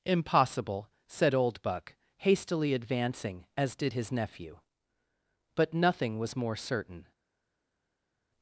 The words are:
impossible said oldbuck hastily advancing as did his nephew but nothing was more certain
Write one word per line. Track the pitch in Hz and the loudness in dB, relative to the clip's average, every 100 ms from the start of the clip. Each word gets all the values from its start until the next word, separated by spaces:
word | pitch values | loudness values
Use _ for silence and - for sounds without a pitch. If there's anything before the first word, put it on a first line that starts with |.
impossible | - 180 156 160 127 - 107 98 107 _ _ | 2 0 4 4 4 0 -4 -6 -8 _ _
said | - 156 | 2 2
oldbuck | 131 123 104 107 90 - _ _ _ | 4 0 0 -4 -4 -8 _ _ _
hastily | 196 196 - 165 151 | 2 2 2 -2 0
advancing | 131 110 123 120 123 113 90 - | 0 0 -2 -2 -2 -8 -8 -8
as | - 139 | -2 -2
did | - 143 | 0 -4
his | 117 113 | -2 -2
nephew | 123 107 - 80 - _ _ _ _ _ _ _ _ _ - | -2 -4 -6 -14 -16 _ _ _ _ _ _ _ _ _ 0
but | 160 | 0
nothing | 165 175 - 123 110 | 4 2 2 -4 -2
was | 113 131 | -4 -2
more | 117 107 | -2 -4
certain | - 117 90 87 - _ _ _ _ _ _ _ _ _ _ _ _ _ | -4 -4 -4 -14 -18 _ _ _ _ _ _ _ _ _ _ _ _ _